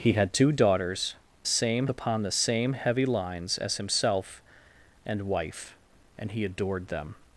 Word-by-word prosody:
He 115 - +5
had 100 -3 +2
two 135 +2 +6
daughters, 95 -8 +2 0.3
same 120 +2 +3
upon 115 -4 -2
the 95 -3 -4
same 120 +2 +3
heavy 130 0 0
lines 90 -8 -1
as 100 - -1
himself 100 -1 0 0.6
and 105 -2 -4
wife, 100 0 -5 0.4
and 105 -1 -7
he 110 -1 -3
adored 95 -1 -4
them. 75 -3 -7
100 Hz, 145 wpm, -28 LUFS, 95-120 Hz, 0.6 s, two